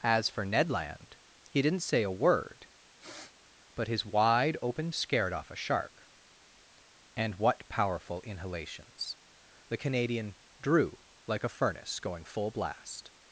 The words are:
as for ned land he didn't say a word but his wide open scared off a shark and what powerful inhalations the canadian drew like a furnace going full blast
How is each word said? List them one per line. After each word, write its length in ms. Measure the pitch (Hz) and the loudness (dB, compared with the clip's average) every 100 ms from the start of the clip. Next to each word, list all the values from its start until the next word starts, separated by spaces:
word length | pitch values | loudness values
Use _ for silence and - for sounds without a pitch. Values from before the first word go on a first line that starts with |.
as 260 | 117 113 113 | 4 2 2
for 160 | - | -4
ned 260 | 98 110 165 | 0 0 2
land 460 | 101 76 78 - - - - - | 0 -4 -10 -18 -20 -20 -20 -2
he 120 | 139 | 2
didn't 200 | 139 180 | 2 0
say 200 | - 135 | 2 2
a 100 | 101 | 2
word 540 | 95 151 110 - - - - - - - - - - - - - | 2 4 4 0 -14 -20 -20 -20 -20 -18 -16 -18 -20 -20 -20 -12
but 120 | - 113 | -6 -2
his 180 | 110 | -2
wide 520 | 104 107 113 117 143 156 | 2 4 6 6 4 0
open 300 | 123 123 165 | -2 -2 -4
scared 380 | - - 127 95 | -4 0 0 2
off 180 | 87 - | -2 -6
a 60 | 82 | -10
shark 540 | - 98 - - - - - - - - - - - - - - | 0 0 -2 -12 -20 -20 -20 -20 -20 -20 -20 -20 -20 -20 -12 -4
and 200 | 113 95 | -4 2
what 300 | 110 - - | 2 2 -4
powerful 520 | - 101 87 - 90 | 0 0 0 -4 -8
inhalations 960 | 113 92 92 87 78 - - - - - - - - - - | -8 -10 -6 -6 -8 -14 -18 -10 -10 -10 -18 -20 -20 -20 -8
the 100 | 117 | -4
canadian 580 | 143 127 120 117 107 98 - - | 0 0 0 -2 -4 -10 -20 -6
drew 380 | 135 160 90 - - - - | 2 4 4 -2 -20 -16 -4
like 160 | 107 | -2
a 60 | 120 | -2
furnace 520 | - 120 82 - - | 0 0 0 -10 -6
going 240 | 101 85 | -6 -8
full 260 | 82 - 104 | -8 -4 -4
blast 640 | 110 85 - - - - - - | -2 -4 -6 -14 -14 -16 -20 -20